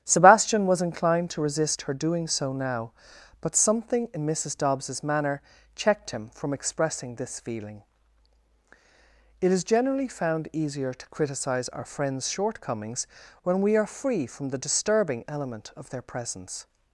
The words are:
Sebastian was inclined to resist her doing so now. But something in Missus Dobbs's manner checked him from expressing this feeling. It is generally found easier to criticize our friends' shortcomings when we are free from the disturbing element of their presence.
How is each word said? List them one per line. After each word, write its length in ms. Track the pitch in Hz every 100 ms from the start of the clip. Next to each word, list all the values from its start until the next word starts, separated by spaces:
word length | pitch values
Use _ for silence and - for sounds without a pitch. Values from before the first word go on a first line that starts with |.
Sebastian 600 | - 175 185 214 - 220
was 160 | 190 180
inclined 480 | 175 165 170 170 175
to 120 | -
resist 420 | 151 143 151 -
her 100 | -
doing 340 | 135 156 170 160
so 260 | - 139
now. 380 | 135 131 120 113 _ - - - -
But 160 | 165
something 540 | - - 220 - 240 233
in 120 | 151
Missus 300 | 151 156 147
Dobbs's 480 | - 143 135 - 127
manner 380 | 147 151 147 143 _ - _
checked 360 | - 214 208 -
him 180 | 113 110
from 240 | - 147
expressing 640 | 139 - - 160 - 123
this 240 | 117 127 -
feeling. 440 | - 113 104 104 _ _ _ _ _ _ _ _ _ - _ _ _ _ _ _
It 100 | 185
is 120 | 185
generally 440 | 170 226 262 269 262
found 420 | - 170 160 156
easier 400 | 156 156 143 131
to 160 | 127 -
criticize 600 | - 147 135 143 127 123
our 160 | 139
friends' 440 | 135 - 139 135 -
shortcomings 800 | - 208 220 - 110 107 135 - - - -
when 180 | 180 185
we 160 | 202 214
are 80 | 208
free 400 | - 269 220 123
from 240 | - 139
the 80 | 131
disturbing 680 | 139 - - 214 180 120 -
element 440 | 147 135 110 - -
of 140 | 139
their 120 | 127
presence. 640 | - 127 117 92 92 - - _ _